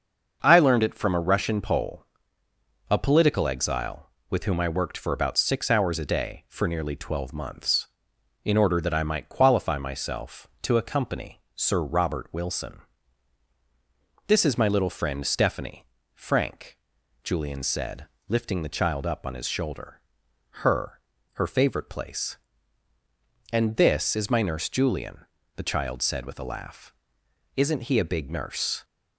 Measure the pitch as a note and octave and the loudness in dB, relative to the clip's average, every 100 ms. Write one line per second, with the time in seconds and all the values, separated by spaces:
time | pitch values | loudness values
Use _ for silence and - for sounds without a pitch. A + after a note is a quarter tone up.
0 | _ _ _ _ C3+ F3 C#3+ A#2+ G#2+ - | _ _ _ _ 6 8 8 6 4 2
1 | G#2 F2 E2+ G2 - G#2+ - D2+ G1+ - | 2 2 4 2 2 -2 0 0 0 -8
2 | _ _ _ _ _ _ _ _ _ G#2 | _ _ _ _ _ _ _ _ _ 0
3 | - D3+ D#3 - D2 B1+ - B1+ A1+ G1+ | 4 4 4 2 -2 -2 -2 -2 -4 -10
4 | - _ _ F#2 G#2+ F2 E2+ E2 F2 - | -18 _ _ -2 0 0 0 0 -2 -4
5 | - C#2 C#2 - - C3+ - A2+ F#2 E2 | -4 0 0 0 -2 -2 2 2 2 -2
6 | D2+ D2+ A1 G#1+ _ - F#2+ E2 D2 C#2+ | -2 -2 -2 -10 _ -4 -2 0 -4 -6
7 | - D2+ C2+ D2+ C#2 G1+ - - - _ | -4 -4 -4 -8 -10 -8 -2 -2 -4 _
8 | _ _ _ _ A2 G#2 G2+ F2 D#2+ D#2+ | _ _ _ _ 0 4 4 2 0 0
9 | D#2 D2+ - - C3+ A2+ - D2 C2+ C2+ | 0 -4 -8 2 4 4 0 -4 -4 -6
10 | - A#1 A1+ - - _ - A#2 - C#3+ | -6 -6 -8 -16 -20 _ 0 0 0 -4
11 | B2+ C2 G#1+ - _ - - F#2 D2 E2+ | -4 -6 -10 -16 _ -8 -2 0 0 0
12 | E2+ C#2+ - E2 F2+ - A1+ G1+ _ _ | 0 -2 -6 -6 -6 -6 -10 -14 _ _
13 | _ _ _ _ _ _ _ _ _ _ | _ _ _ _ _ _ _ _ _ _
14 | _ _ - G#3+ D#3+ A#2 G#2+ G2+ F#2 - | _ _ 2 4 4 4 4 4 2 -2
15 | D#2+ C#2 C#2 - G2 - C2+ - _ _ | -4 -2 -4 2 2 2 -10 -12 _ _
16 | _ _ - C3 D2 - - _ _ _ | _ _ -2 0 0 -8 -20 _ _ _
17 | _ _ - F2 D2 C#2 C#2 - A#1+ G1+ | _ _ -4 -2 -2 -4 -4 -4 -6 -10
18 | C#2+ _ - A#2 - F#2 D#2 - F2 C#2+ | -16 _ -2 -2 0 -4 -4 -2 0 0
19 | E2 D#2+ C#2+ B1+ - - D#2+ - - - | -4 -4 -6 -6 -6 -4 -4 -6 -14 -18
20 | _ _ _ _ _ - C3 D2 G1+ - | _ _ _ _ _ 0 2 2 -2 -14
21 | _ _ _ - F2+ - C3+ E2 - - | _ _ _ -4 -2 2 2 0 -6 -10
22 | - - - - _ _ _ _ _ _ | -8 -8 -10 -10 _ _ _ _ _ _
23 | _ _ _ _ _ A#2 A2+ A2+ D#3+ D2 | _ _ _ _ _ 0 0 4 4 4
24 | - A2 G2+ A#2+ G2 D#2 - - C3 F2 | 0 -2 0 0 0 -2 -4 0 2 0
25 | G#1+ G1+ - _ _ - - E2 C2+ B1+ | -6 -14 -20 _ _ -10 -4 -2 -2 -4
26 | - C#2 B1 - B1+ A1 G1+ - - _ | -4 -4 -6 -8 -8 -8 -10 -18 -20 _
27 | _ _ _ _ _ - C#3+ D3+ - B2 | _ _ _ _ _ -2 0 -2 2 2
28 | F2 E2+ C#2 D#2+ G1+ - - - _ _ | 2 -2 -2 -6 -6 -6 -6 -6 _ _
29 | _ | _